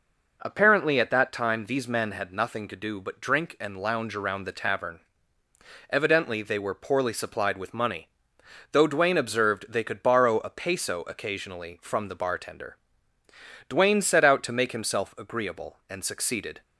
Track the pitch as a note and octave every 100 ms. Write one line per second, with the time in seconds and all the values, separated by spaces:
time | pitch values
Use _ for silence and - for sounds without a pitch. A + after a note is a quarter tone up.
0 | _ _ _ _ - - G#3+ G3+ D3+ C3+
1 | A2 B2+ C3 - A#2 A2+ G#2 C3+ A#2+ A#2
2 | G#2+ F#2+ F2+ F#2+ A#2 A2+ G2+ G2 G#2+ G#2
3 | F#2+ - - C#3 E3 - G#2 F#2+ G#2 A2+
4 | A2+ G2+ G2 G2 F#2 - G#2 G2 F2 E2
5 | _ _ _ _ _ _ - - - C#3
6 | D3+ D#3+ - A2 G#2+ G#2+ G2 F#2 - C3+
7 | B2+ G#2 A2 A2+ G2+ F#2+ F#2 A2+ A#2+ E2+
8 | - _ _ _ - - - C#3 D#3 C#3+
9 | F3 F3 A#2 A2 G#2+ G2+ - A2+ A2 G#2+
10 | B2+ B2+ B2 A2 - - F3 F3 - F2+
11 | - - A2 G2 G2+ F2+ E2+ E2+ - A2
12 | G2+ F2+ F2+ F2 - E2 - - _ _
13 | _ _ _ - - - _ C3 G3 G#3
14 | - E3+ D3 C#3 - A#2+ B2+ A#2 G#2+ A2
15 | F#2+ - G#2+ A2+ G2 D#2 D2+ _ _ F#2+
16 | - G#2 - A2+ E2+ - _